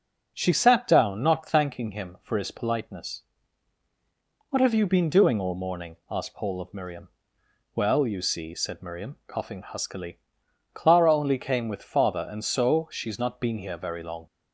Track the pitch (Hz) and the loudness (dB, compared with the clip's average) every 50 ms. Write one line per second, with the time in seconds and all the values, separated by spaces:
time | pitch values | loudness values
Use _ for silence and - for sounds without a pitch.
0 | _ _ _ _ _ _ _ - - 180 156 - - 240 247 - - - 170 143 | _ _ _ _ _ _ _ -2 0 0 2 6 6 6 6 6 4 6 6 6
1 | 120 101 95 104 127 160 160 156 - - - 151 147 139 - - 117 107 92 104 | 6 4 -2 0 2 2 2 2 0 0 2 2 2 2 -2 -6 -6 -6 -4 -6
2 | 95 90 90 - _ - 117 104 98 - - - - 113 117 117 107 _ 98 87 | -8 -8 -12 -18 _ -2 -2 -2 -2 -4 -8 -6 -2 -2 -2 -2 -4 _ -12 -12
3 | - - - - _ _ _ _ _ _ _ _ _ _ _ _ _ _ _ _ | -10 -12 -12 -14 _ _ _ _ _ _ _ _ _ _ _ _ _ _ _ _
4 | _ _ _ _ _ _ _ _ _ _ - 262 254 247 220 220 214 185 190 180 | _ _ _ _ _ _ _ _ _ _ 2 2 4 4 4 2 2 4 4 2
5 | 175 156 160 185 208 160 120 104 95 92 87 92 92 92 92 87 87 82 82 _ | 2 4 4 6 6 6 4 2 0 -2 -2 -4 -4 -6 -6 -6 -8 -12 -14 _
6 | _ _ 104 98 - - _ - 110 101 92 92 90 - - 98 92 90 87 85 | _ _ -6 -4 -4 -6 _ -6 -6 -4 -4 -4 -8 -8 -8 -10 -10 -8 -10 -12
7 | 87 - _ _ _ _ _ _ _ _ _ _ _ _ _ 113 104 104 123 151 | -14 -18 _ _ _ _ _ _ _ _ _ _ _ _ _ -2 0 2 2 2
8 | 139 117 104 92 - - - 85 80 80 82 - - - 92 - - 90 85 87 | 2 0 -2 -2 -4 -4 -4 -4 -8 -8 -6 -8 -8 -8 -8 -10 -10 -10 -8 -8
9 | 98 127 147 _ _ - - 113 - - 107 95 - - - 104 - - - 95 | -8 -10 -12 _ _ -8 -8 -8 -6 -6 -10 -12 -12 -12 -10 -10 -10 -8 -8 -8
10 | 87 87 - _ _ _ _ _ _ _ _ _ _ _ _ - - 160 170 175 | -8 -8 -10 _ _ _ _ _ _ _ _ _ _ _ _ 0 4 6 6 6
11 | 170 165 156 147 147 139 139 131 - - 135 123 117 113 104 - - - - 143 | 6 6 4 4 2 0 0 -2 0 -2 -2 -2 -2 -4 -6 -8 -10 -2 0 2
12 | 131 107 92 85 82 - 104 107 107 - - - 120 123 147 160 160 _ - - | 2 2 0 -2 -6 -6 -8 -8 -6 -4 -2 0 2 2 2 2 0 _ -10 -8
13 | - 113 104 117 120 120 - _ - 117 113 107 90 95 87 82 92 87 85 85 | -8 -8 -6 -4 -4 -6 -4 _ -4 -2 -2 -4 -6 -8 -8 -6 -6 -6 -6 -6
14 | 82 82 82 85 82 _ _ _ _ _ | -6 -8 -8 -10 -10 _ _ _ _ _